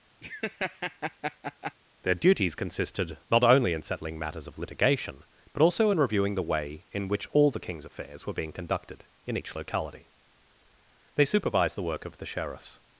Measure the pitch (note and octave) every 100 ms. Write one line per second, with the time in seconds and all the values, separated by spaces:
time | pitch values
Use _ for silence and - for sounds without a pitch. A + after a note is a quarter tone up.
0 | _ _ - - G#3 - F#3+ - F3 -
1 | D#3 _ D3+ - - - D3 _ _ _
2 | F2+ F#2 F3 F#3+ F#2 - F#2 - F2 -
3 | E2+ D#2+ _ A#2 A#2+ C3+ A2 D#2+ - F2+
4 | D#2+ D#2+ D#2 D#2+ D2+ D#2 E2+ - A#2+ C#3+
5 | - C#2 - _ _ - E3 - A3 F#3
6 | C3+ G#2 G2 F#2+ E2 D#2 D2 D#2 _ G2+
7 | G2 G2+ - D3+ D3 A2+ - E2 D2 -
8 | C#2+ D2 - F2 D#2+ E2+ F2 F#2 - -
9 | - _ - A2 - D#2+ D#2+ G2+ D2+ D#2
10 | - _ _ _ _ _ _ _ _ _
11 | _ - C#3+ C3 - G2 E2+ - E2+ D#2
12 | E2+ - - - D#2 C2+ - - _